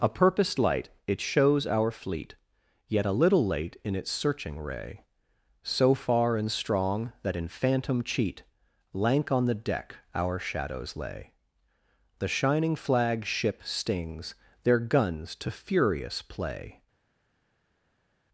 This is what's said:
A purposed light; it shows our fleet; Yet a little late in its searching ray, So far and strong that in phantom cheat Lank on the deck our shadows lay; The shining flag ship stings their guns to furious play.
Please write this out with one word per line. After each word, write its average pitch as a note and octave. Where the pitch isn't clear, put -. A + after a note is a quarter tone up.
A A2+
purposed F#3
light; D#2
it G2
shows C#3+
our A2
fleet; -
Yet G#2
a G2
little E3
late E2
in G2
its -
searching A2+
ray, C2
So C3
far A#2
and G#2+
strong G#2
that F#2
in E2+
phantom C3
cheat -
Lank A#2+
on B2+
the A#2
deck -
our F2+
shadows C2+
lay; A1
The F#2+
shining D#3
flag A#2
ship -
stings E2
their A#2+
guns G#2+
to -
furious F#2+
play. A1+